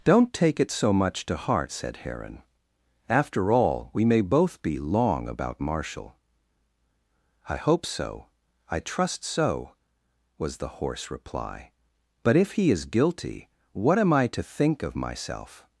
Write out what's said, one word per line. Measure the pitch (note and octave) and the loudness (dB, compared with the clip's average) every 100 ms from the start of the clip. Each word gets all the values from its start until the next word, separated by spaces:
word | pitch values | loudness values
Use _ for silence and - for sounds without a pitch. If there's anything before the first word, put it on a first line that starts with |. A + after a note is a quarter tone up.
"Don't | - G#3+ A#3+ | 8 6 6
take | - E3 C#3+ | 4 2 2
it | - | -2
so | - A2+ | 2 2
much | G2 F#2+ - - | 4 2 -2 -6
to | E2+ | -4
heart," | - G#2 C2+ | 0 -2 -2
said | - B1 A1+ | -8 -8 -8
Heron. | - A#1 A1 A1 _ _ _ _ _ _ - | -10 -10 -12 -16 _ _ _ _ _ _ 0
"After | B2 D3 A2+ F#2+ | 0 0 0 2
all, | B2 G2 B1 A#1+ | 4 2 0 -4
we | - | 0
may | A2+ A2+ | 4 4
both | F2+ C3+ F3+ - | 4 2 2 -2
be | F2 C2+ | -6 -4
long | D2 G#2 A#2+ C#2+ A#1 | -2 0 2 0 -4
about | A#1+ B1+ A#1+ | -6 -6 -4
Marshall." | C#2+ D#2+ D2 - G#1 _ _ _ _ _ _ _ _ _ _ _ _ _ - | -4 -4 -6 -12 -14 _ _ _ _ _ _ _ _ _ _ _ _ _ -8
"I | C2+ | -4
hope | - F3 | 0 0
so. | - - A#1+ G#1+ - _ _ _ _ | 0 -6 -8 -8 -18 _ _ _ _
I | E2+ | -6
trust | - - F3+ - | -4 -2 -2 -4
so." | - - D3 C2+ C2 _ _ _ _ _ _ _ | -6 -2 0 -2 -8 _ _ _ _ _ _ _
was | D#2 - | -8 -6
the | C2+ - | -10 -6
hoarse | C#2+ B1 - | -6 -6 -10
reply. | B1+ - C2 G#1+ G1+ - _ _ _ _ _ | -12 -8 -8 -8 -12 -18 _ _ _ _ _
"But | A#2 | 4
if | C#3 G3 | 4 2
he | - F3+ | 2 2
is | F2+ | 2
guilty, | C#2 A2 D#3 F3 B1+ G#1 - _ _ | 2 2 2 0 -10 -12 -18 _ _
what | - A#2 G3+ | -2 0 2
am | G3 | 4
I | D3 | 4
to | A#2+ - | 2 -2
think | - - D3+ D#3 | -8 0 0 0
of | D2+ | -4
myself? | C2 B1 A#1+ - A1 G#1 - _ _ | -4 -6 -8 -10 -10 -12 -20 _ _